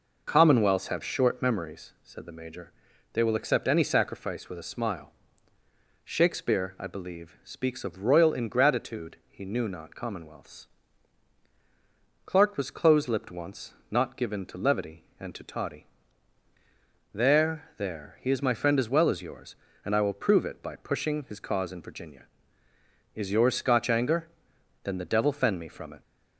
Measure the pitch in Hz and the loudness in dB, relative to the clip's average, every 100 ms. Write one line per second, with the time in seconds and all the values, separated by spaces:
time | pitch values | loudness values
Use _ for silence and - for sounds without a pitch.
0 | _ _ - 151 165 123 104 95 - 87 | _ _ 0 6 8 8 6 4 0 -6
1 | - - 127 - 127 104 80 76 - _ | -4 2 2 2 0 0 -4 -10 -18 _
2 | _ - 85 80 82 82 87 _ _ _ | _ -16 -14 -12 -12 -12 -16 _ _ _
3 | _ 117 113 110 - 123 - 156 - 123 | _ 0 0 0 0 0 2 2 2 2
4 | 104 - 101 85 - 87 - - 117 85 | 0 -4 -6 -8 -8 -10 -10 -4 -4 -4
5 | 71 _ _ _ _ _ _ _ _ _ | -10 _ _ _ _ _ _ _ _ _
6 | - - 175 - - 101 92 - 95 98 | -12 0 0 2 -2 -2 -2 -8 -10 -8
7 | 90 85 85 - - - 127 123 98 92 | -10 -10 -14 -20 -20 -6 -6 -4 -8 -4
8 | 104 151 160 131 117 123 139 127 - - | 4 6 4 2 -2 4 4 2 -6 -10
9 | 80 - _ - 95 113 113 87 80 - | -10 -14 _ -12 -6 -4 -4 -6 -12 -8
10 | 123 95 78 73 - - - _ _ _ | -8 -8 -12 -18 -20 -20 -20 _ _ _
11 | _ _ _ _ _ _ _ _ _ _ | _ _ _ _ _ _ _ _ _ _
12 | _ _ - 185 202 - 131 - 165 151 | _ _ 0 2 2 0 -8 2 4 6
13 | 143 110 - 87 87 - - - _ 110 | 2 -4 -4 -10 -10 -12 -18 -20 _ 0
14 | 127 - 117 101 92 92 120 120 80 82 | 0 -2 -4 -2 -6 -2 0 0 -4 -14
15 | _ _ 92 - - 117 92 78 _ _ | _ _ -10 -10 -10 -6 -6 -8 _ _
16 | _ _ _ _ _ _ _ _ _ _ | _ _ _ _ _ _ _ _ _ _
17 | _ 98 127 151 160 160 - _ 98 80 | _ 0 4 4 2 -4 -14 _ -6 -6
18 | 78 - 127 131 135 117 147 143 110 139 | -14 -8 -2 0 0 0 2 2 2 2
19 | 165 90 87 67 67 - _ _ 104 104 | 2 0 -6 -12 -16 -20 _ _ -2 2
20 | 104 98 - 202 90 - 80 - - 139 | 0 0 4 4 2 -8 -10 -10 -6 -4
21 | 156 151 135 104 - 98 92 90 - - | -2 -4 -6 -14 -4 -2 -2 -6 -12 -12
22 | 85 67 - _ _ _ _ _ _ _ | -14 -16 -20 _ _ _ _ _ _ _
23 | _ 113 98 104 123 - - 117 - 113 | _ -8 -2 2 2 2 2 2 2 0
24 | 123 165 - _ _ _ _ _ - 95 | 0 -2 -4 _ _ _ _ _ -6 -6
25 | 87 110 135 131 123 92 82 - 76 76 | 0 2 2 0 -2 -2 -8 -12 -14 -14
26 | _ _ _ | _ _ _